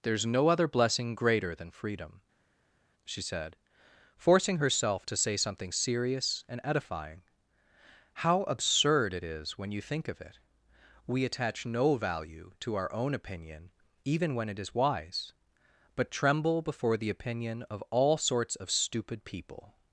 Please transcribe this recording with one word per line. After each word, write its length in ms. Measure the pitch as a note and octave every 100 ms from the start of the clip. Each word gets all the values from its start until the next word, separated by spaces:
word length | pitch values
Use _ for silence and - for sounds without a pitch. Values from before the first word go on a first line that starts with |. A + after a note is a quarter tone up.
"There's 220 | A#2 A2
no 220 | A2+ B2 D#3
other 200 | E3+ D#3+
blessing 460 | A#2+ A#2 - A#2+
greater 400 | A2+ A#2+ A2 F#2
than 160 | E2 E2+
freedom!" 520 | - G#2+ F#2+ D#2 F#2+ _ _ _ _ _ _ _ _
she 160 | - -
said, 340 | - F2 D#2+ - _ _ - - _ _
forcing 400 | - - - F3
herself 500 | C#3 - A2 F#2+ -
to 100 | G#2
say 200 | A2+ G#2
something 340 | A2 F#2+ F#2
serious 720 | - - A#2+ B2 C3 - - -
and 120 | A#2+
edifying. 580 | C#3 D#3 - E2 D#2 F2+ _ _ _ _ _ _ - - _
"How 280 | - E3 F3+
absurd 720 | - C3 - - C#3+ D3+ G#2
it 100 | F2+
is 360 | F2 D#2 D#2 -
when 140 | G2
you 100 | G#2
think 260 | - D3+ -
of 140 | -
it! 160 | D#2 - _ _ _ _ - - -
We 200 | B2+ B2+
attach 400 | - A#2 - A#2+
no 300 | A#2 C#3+ C3
value 560 | G2+ E2 D#2+ D#2+ F2 -
to 160 | - G#2
our 140 | F#2
own 200 | A2 C3+
opinion 580 | C#3 - F2+ D#2+ D#2 F2+ _ _ _ C3+
even 280 | D#3+ E3
when 140 | A#2+ A2
it 100 | G2+
is 160 | F#2+
wise, 600 | A#2+ C#3 G#2 E2+ - - _ _ _ _ _ _ -
but 140 | B2
tremble 520 | - C#3+ D3+ D#3 E3
before 340 | D#3 - A#2+ A2
the 140 | A2
opinion 540 | G2+ B2 A#2 A#2 A2+
of 180 | A#2 G#2 -
all 260 | A#2 C#3+ D#3
sorts 400 | - B2 A#2 -
of 140 | F#2+
stupid 560 | - - A#2 - A2+ -
people. 480 | F#2 - - - _ _